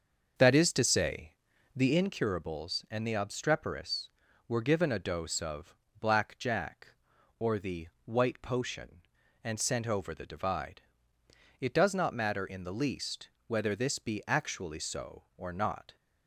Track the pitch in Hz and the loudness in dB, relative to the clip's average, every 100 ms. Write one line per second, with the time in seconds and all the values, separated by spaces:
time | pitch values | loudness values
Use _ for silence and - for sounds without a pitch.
0 | _ _ _ _ 127 139 170 - 120 - | _ _ _ _ 8 8 4 2 2 2
1 | 76 - 80 _ _ _ _ 127 131 160 | 2 -4 -14 _ _ _ _ 0 4 4
2 | 196 - 120 90 80 76 82 - - 110 | 2 0 -2 -2 -4 -8 -4 -6 -6 -6
3 | 113 110 101 - - 156 101 71 82 - | -2 -2 -4 -4 0 0 0 -6 -6 -6
4 | - _ _ _ - 117 117 160 170 104 | -6 _ _ _ -4 -2 2 2 2 0
5 | 95 87 82 - 82 76 - _ _ - | -2 -4 -4 -6 -4 -6 -10 _ _ -4
6 | 110 107 101 - 123 110 80 - - _ | 4 4 2 -4 -2 0 -2 -12 -20 _
7 | _ _ _ _ 113 107 95 87 80 _ | _ _ _ _ 0 0 -2 -6 -8 _
8 | - 117 127 - - 127 123 - - 87 | -2 2 2 0 -2 -2 -2 -6 -12 -20
9 | _ _ _ _ 117 110 - 123 113 104 | _ _ _ _ -6 -2 0 0 0 -2
10 | 90 80 - 80 95 85 69 - _ _ | -2 -10 -10 -4 -2 -2 -4 -14 _ _
11 | _ _ _ - - _ 131 160 196 190 | _ _ _ -20 -20 _ 0 4 4 4
12 | 156 117 107 101 95 95 90 101 143 87 | 0 0 0 0 -4 -6 -6 -2 -2 -2
13 | - - - _ _ 110 104 101 131 - | -8 -10 -14 _ _ 0 0 0 -2 -2
14 | - 104 - 143 - - 92 78 - - | -4 -6 0 -2 -2 -8 -8 -6 -6 -8
15 | 69 - _ - 90 87 104 - - _ | -10 -14 _ -10 -8 -2 -2 -2 -14 _
16 | _ _ | _ _